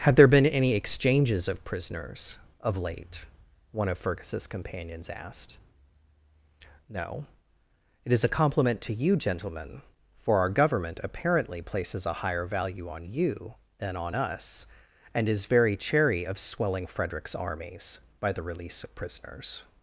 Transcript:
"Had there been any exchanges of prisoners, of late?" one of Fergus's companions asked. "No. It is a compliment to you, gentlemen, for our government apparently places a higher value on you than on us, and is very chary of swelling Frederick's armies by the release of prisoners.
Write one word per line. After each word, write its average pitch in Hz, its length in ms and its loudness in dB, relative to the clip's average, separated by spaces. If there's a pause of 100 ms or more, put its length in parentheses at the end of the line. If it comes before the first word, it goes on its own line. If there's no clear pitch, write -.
"Had 135 140 6
there 147 100 12
been 139 220 8
any 131 260 2
exchanges 120 720 2
of 90 200 -4
prisoners, - 720 -6 (240)
of 101 160 0
late?" - 480 -8 (460)
one 104 180 -2
of 90 80 -2
Fergus's - 480 -4
companions 85 640 -10
asked. - 480 -10 (1300)
"No. 104 380 -6 (800)
It 120 80 2
is 117 100 4
a 123 60 2
compliment 135 500 2
to - 140 -6
you, 151 240 2
gentlemen, 90 640 -4 (360)
for 107 200 2
our 92 100 4
government 101 560 2
apparently 131 560 -2
places 90 460 -4
a 82 180 -4
higher 90 220 -2
value 95 420 -6
on 80 160 -12
you 120 520 -4 (200)
than 95 180 -6
on 87 220 -4
us, 110 520 -4 (460)
and 113 160 0
is 107 180 2
very 117 300 4
chary 135 460 0
of 90 160 -4
swelling 92 480 -2
Frederick's 87 480 -4
armies 90 640 -6 (220)
by 104 100 0
the 95 120 -4
release 87 420 -4
of - 100 -14
prisoners. - 680 -8 (180)